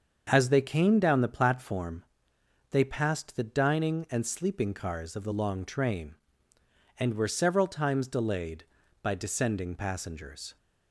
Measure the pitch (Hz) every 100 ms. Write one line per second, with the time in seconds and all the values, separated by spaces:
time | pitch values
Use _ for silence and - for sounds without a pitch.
0 | _ _ - 135 127 139 135 156 185 220
1 | 180 139 123 - 127 127 - 95 85 87
2 | _ _ _ _ _ _ _ 139 135 -
3 | 151 156 - - 113 - 139 156 160 160
4 | 160 120 113 - 185 - 104 98 95 82
5 | 82 107 104 104 104 95 90 - 131 92
6 | 76 73 _ _ _ _ _ _ _ -
7 | 127 107 107 - 175 190 190 - 147 135
8 | 131 131 110 92 82 80 - _ _ _
9 | 107 95 107 - 123 101 90 87 101 92
10 | 92 78 73 71 - - _ _ _